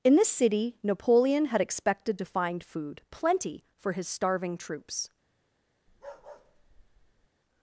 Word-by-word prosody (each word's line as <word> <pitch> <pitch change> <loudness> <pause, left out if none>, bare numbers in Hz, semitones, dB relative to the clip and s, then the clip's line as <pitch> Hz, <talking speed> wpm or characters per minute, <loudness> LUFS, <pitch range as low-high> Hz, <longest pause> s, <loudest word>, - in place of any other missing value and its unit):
In 255 +2 +8
this 415 +6 +8
city 230 0 +4
Napoleon 240 +8 +3
had 225 -8 0
expected 200 +3 -1
to 190 - -7
find 175 -1 -4
food 150 -3 -11
plenty 350 +3 -2
for 195 - -5
his 185 -2 -7
starving 185 -3 -2
troops. 160 -3 -7
200 Hz, 110 wpm, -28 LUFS, 180-245 Hz, -, In